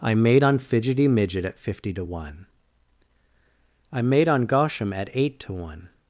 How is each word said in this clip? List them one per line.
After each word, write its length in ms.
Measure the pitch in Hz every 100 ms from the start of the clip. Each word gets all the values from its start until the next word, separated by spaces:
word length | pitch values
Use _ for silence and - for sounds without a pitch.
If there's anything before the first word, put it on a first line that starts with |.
I 120 | 117
made 260 | 110 113 131
on 160 | 139 135
Fidgety 500 | 135 120 120 131 143
Midget 380 | 117 98 92
at 140 | 90 -
fifty 340 | - 98 104
to 100 | 92
one. 440 | 87 85 73 76 90 _ _ _ _ _ _ _ _ _ _ _ _ _ _
I 120 | 131
made 260 | 120 139 165
on 180 | 139 117
Gosham 480 | 135 151 - 101
at 140 | 98 98
eight 260 | 127 143 131
to 140 | -
one. 340 | 92 82 78 85 _